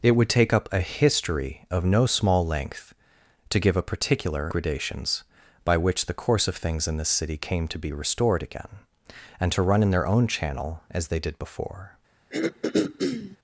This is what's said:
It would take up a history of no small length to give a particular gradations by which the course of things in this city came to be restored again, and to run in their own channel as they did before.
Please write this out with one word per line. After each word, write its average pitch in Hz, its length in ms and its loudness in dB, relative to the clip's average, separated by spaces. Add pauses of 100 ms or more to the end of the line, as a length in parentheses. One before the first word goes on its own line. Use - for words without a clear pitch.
It 120 100 6
would 117 180 6
take 117 220 4
up 107 200 2
a 95 100 0
history 76 880 0
of 90 160 0
no 104 200 4
small 92 400 2
length 76 480 -6 (560)
to 104 100 2
give 92 180 4
a 87 60 0
particular 76 680 -2
gradations 80 760 -4 (400)
by 85 140 4
which 90 280 0
the - 80 -6
course - 340 0
of - 80 -4
things 80 320 -2
in 78 100 -2
this 78 120 -4
city 78 280 -2
came 82 300 -2
to 80 120 -8
be 78 120 -6
restored 85 500 -2
again, - 380 -14 (600)
and 90 120 2
to 98 100 0
run 101 220 4
in 101 80 4
their 90 160 2
own 120 200 4
channel 73 540 -6 (100)
as 87 160 -2
they 82 120 -2
did 78 180 -6
before. - 600 -12 (1500)